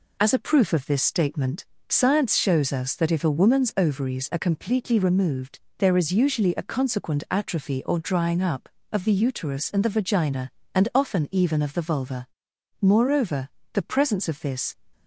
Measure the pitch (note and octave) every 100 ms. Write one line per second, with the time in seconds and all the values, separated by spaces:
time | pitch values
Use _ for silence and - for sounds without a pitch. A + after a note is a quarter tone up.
0 | _ _ G#3+ B3+ - D4+ G3+ D3+ - C#3+
1 | - - D3 D3 C3 D#3 - - _ -
2 | B3+ D4+ B3+ - - E3 C#3 C3 C3 -
3 | D#3+ D#3+ D#3+ D3 G3+ C4+ B3+ - E3 C#3
4 | C3+ C3 - - F3+ D#3+ - B3+ - A3+
5 | F3+ F#3 F#3 C3 C3 - - _ F#3+ F3+
6 | D#3 F#3 C#4 - F#3+ - - A#3 C4+ F#3+
7 | - C#3+ - G3 - D#3+ - C3 - E3+
8 | - F#3 E3+ E3+ F#3 C3+ - _ _ G#3
9 | F#3+ F#3+ A#3+ - D3 C#3 - G3+ G#3+ G#3+
10 | F#3+ F#3+ D3+ C3+ C3 - - F#3 G3 C4+
11 | C#4 F3 C#3+ F#3 F3+ D3+ D3 E3+ D#3+ D3
12 | C3 B2+ B2 _ _ _ _ _ F#3+ G#3
13 | B3+ D4 G#3+ C#3 C3+ - - - - -
14 | C#4+ G3+ - D3 C#3+ C3 - - - _